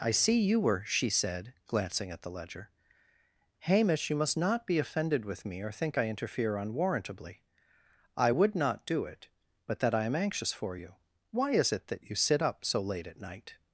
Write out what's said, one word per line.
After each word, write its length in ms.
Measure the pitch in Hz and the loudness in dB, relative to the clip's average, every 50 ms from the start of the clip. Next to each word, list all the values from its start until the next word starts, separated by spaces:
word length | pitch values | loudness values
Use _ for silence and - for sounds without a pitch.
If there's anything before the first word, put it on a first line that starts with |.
"I 80 | - 117 | 2 2
see 320 | 110 - - - 233 240 | 2 4 4 4 4 4
you 180 | 208 190 220 233 | 4 4 4 4
were," 240 | 185 120 101 92 107 | 4 4 2 2 0
she 280 | - - - - 110 | -2 -2 0 0 2
said, 420 | - - - 95 90 90 98 123 - _ _ | 0 0 0 0 -4 -4 -8 -10 -18 _ _
glancing 420 | - - 107 95 92 - - 107 92 | 0 0 0 0 0 -4 -6 -6 -6
at 140 | 85 - - | -8 -8 -8
the 80 | 90 | -8
ledger. 400 | 90 90 82 82 - 90 104 - _ _ _ _ _ _ _ _ _ _ _ _ _ _ _ _ _ _ | -8 -8 -8 -8 -10 -14 -14 -16 _ _ _ _ _ _ _ _ _ _ _ _ _ _ _ _ _ _
"Hamish, 500 | - 165 190 208 226 196 160 151 - - | 0 4 4 6 6 4 2 2 0 -2
you 60 | 151 | 0
must 200 | 147 151 147 - | 0 0 0 0
not 300 | 156 170 190 226 233 - | 0 0 0 0 -2 0
be 140 | - 175 160 | 0 0 0
offended 460 | 135 - - - 160 160 156 127 107 | 0 0 -2 -2 0 2 0 0 0
with 200 | 104 98 - - | -4 -8 -6 -6
me, 160 | 104 90 92 | -8 -6 -6
or 100 | 101 107 | -6 -6
think 280 | 104 - 160 156 - | -4 -2 -4 0 0
I 100 | 135 117 | 0 0
interfere 480 | 110 110 - 127 110 - - 117 110 104 | 0 -2 -4 -6 -4 -2 0 0 0 0
unwarrantably. 880 | 101 101 107 110 135 180 190 170 110 95 - 98 - 76 85 95 _ _ _ _ _ _ _ _ _ _ _ _ _ _ _ _ | 0 -2 -4 -2 -2 0 0 0 -2 -4 -6 -12 -12 -12 -14 -14 _ _ _ _ _ _ _ _ _ _ _ _ _ _ _ _
I 160 | - 120 120 | 2 4 4
would 260 | 120 147 196 214 208 | 6 4 2 2 2
not 300 | 180 147 131 104 92 _ | 2 0 0 0 -2 _
do 220 | - 160 151 95 | -4 -2 -2 -2
it, 220 | 76 - _ - _ _ _ _ _ _ _ _ | -4 -8 _ -20 _ _ _ _ _ _ _ _
but 120 | - 110 - | -6 -2 0
that 160 | - 117 110 | 2 2 2
I 100 | 110 107 | 2 0
am 100 | 113 131 | 0 0
anxious 380 | 160 196 208 - - 110 - | 0 -2 -2 -4 -4 -6 -6
for 240 | - - - 95 90 | -6 -4 -6 -6 -6
you. 220 | 90 85 92 - _ _ _ _ _ _ _ | -8 -12 -14 -18 _ _ _ _ _ _ _
Why 220 | - 233 262 285 | -2 -2 0 2
is 200 | 277 185 127 - | 4 4 4 2
it 140 | 110 95 _ | 0 -2 _
that 240 | - - - - 101 | -8 -8 -8 -6 -8
you 60 | 107 | -4
sit 260 | - - - 151 147 | -2 2 2 2 4
up 220 | 160 135 - _ - | 2 0 -2 _ -6
so 160 | - - 110 | -2 -2 0
late 260 | 98 98 98 90 82 | 0 0 -4 -4 -6
at 140 | 87 80 - | -10 -12 -12
night?" 360 | 104 87 87 101 _ - - _ _ _ | -12 -12 -12 -12 _ -18 -20 _ _ _